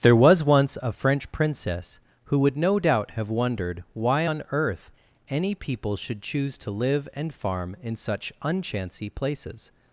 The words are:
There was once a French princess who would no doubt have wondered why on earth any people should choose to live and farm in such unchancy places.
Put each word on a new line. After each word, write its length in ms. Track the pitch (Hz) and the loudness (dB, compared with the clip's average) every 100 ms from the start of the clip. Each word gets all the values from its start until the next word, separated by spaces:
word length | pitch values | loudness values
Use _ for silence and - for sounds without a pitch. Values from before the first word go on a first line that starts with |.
There 140 | 120 | 8
was 280 | 117 135 180 | 10 8 8
once 360 | 143 143 139 - | 6 4 4 0
a 100 | 123 | -4
French 400 | - 135 139 - | -2 0 0 -4
princess 680 | - 156 147 101 87 - - _ _ | -2 -2 0 -4 -4 -6 -16 _ _
who 140 | - 143 | -2 2
would 180 | 139 135 | 2 2
no 220 | 175 202 | 0 2
doubt 320 | 170 117 - | 2 2 0
have 180 | - 107 | -6 -2
wondered 540 | 113 123 110 87 87 - | 0 0 -2 -4 -6 -12
why 320 | 113 117 143 | -4 0 0
on 200 | 165 151 - | 0 -4 -4
earth 380 | 147 147 90 - _ _ _ - | -2 -2 -4 -12 _ _ _ -6
any 260 | 139 190 | -2 -2
people 420 | 202 - 123 104 101 | -4 -6 -4 -4 -4
should 260 | - 107 | -6 -8
choose 340 | - 147 139 - | -6 -4 -4 -6
to 120 | - | -8
live 380 | 101 127 147 143 | -2 0 -2 -4
and 200 | - 156 | -8 -8
farm 400 | - 101 92 90 98 | -4 -4 -2 -4 -8
in 160 | 117 113 | -8 -6
such 340 | - 101 - - | -4 -4 -6 -8
unchancy 720 | 147 185 180 101 92 - 104 | -4 -4 -4 -6 -6 -8 -10
places. 600 | - 135 147 - 113 - _ _ | -6 -6 -6 -10 -12 -16 _ _